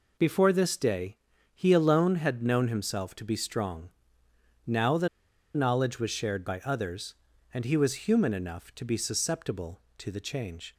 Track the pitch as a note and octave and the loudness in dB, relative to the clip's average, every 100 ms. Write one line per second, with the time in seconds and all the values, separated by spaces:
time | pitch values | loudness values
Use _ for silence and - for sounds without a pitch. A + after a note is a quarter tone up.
0 | _ _ D#3+ - F#3+ F#3 F3+ - B2 F#2 | _ _ 0 4 4 6 0 0 0 0
1 | F#2 - _ _ _ _ F#3 F3 D#3 D#3 | -6 -12 _ _ _ _ 4 6 6 6
2 | F3 F3+ D#3 B2 A#2+ B2 B2 A2+ - G#2+ | 4 2 0 0 0 2 2 -2 -4 -6
3 | F#2+ - A2 G#2+ - A#2 G2 E2 F2 _ | -6 -10 -6 -4 -2 -4 -4 -6 -14 _
4 | _ _ _ _ _ _ - A2+ A#2 E3 | _ _ _ _ _ _ -2 0 2 2
5 | F3 _ _ _ _ D3+ B2+ B2 C3 - | 0 _ _ _ _ 0 2 2 0 -2
6 | A2 - A2 G2+ F#2 F#2 C3 C3+ F#2+ F2+ | -4 -2 -2 -4 -4 -6 -4 -4 -4 -6
7 | - _ _ _ _ B2+ A#2+ D3+ C#3 - | -12 _ _ _ _ -8 -2 2 2 0
8 | - A3+ D#3+ G2 F2+ E2+ - - A#2+ A2+ | 2 2 2 -2 -6 -10 -14 -14 -4 -4
9 | - A2 - D#3+ - G2 E2 F2+ _ - | -2 -4 -4 -4 -6 -6 -10 -12 _ -12
10 | - G2 - C#3 G#2 E2 - | -10 -8 -8 -8 -8 -10 -16